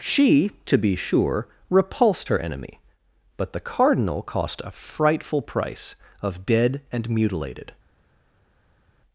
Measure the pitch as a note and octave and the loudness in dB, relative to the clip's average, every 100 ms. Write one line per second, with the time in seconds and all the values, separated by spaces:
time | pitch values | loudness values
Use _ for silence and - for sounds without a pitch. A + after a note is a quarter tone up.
0 | - - C#4 C#3+ G3+ - - B2 G2+ F#2 | 0 4 6 6 4 -6 0 2 2 0
1 | - D3+ D#2 D#2 - _ _ F#3 F#3+ - | 0 2 2 -2 -6 _ _ 2 2 2
2 | A#3 F3+ - F#2+ D#2+ C#2 A1 - _ _ | 2 2 -2 -2 -2 -6 -10 -14 _ _
3 | _ _ _ - F#2+ F2+ - - C4+ F#3+ | _ _ _ -8 -6 -6 -8 2 2 4
4 | G2 D#2 - G2 E2 - - - - - | 0 -2 -4 -4 -4 -6 -12 -14 -18 0
5 | D3+ D#3 - D3 - - - - - - | 0 0 -2 -6 -2 -4 -4 -8 -14 -16
6 | - _ G2+ F2+ F#2+ A2+ A#2+ C3+ _ A#2+ | -20 _ -6 -4 0 2 2 -2 _ -6
7 | A#2 A2+ A2 F2 C#2 B1 - _ _ _ | -2 0 0 0 -6 -8 -16 _ _ _
8 | _ _ _ _ _ _ _ _ _ _ | _ _ _ _ _ _ _ _ _ _
9 | _ | _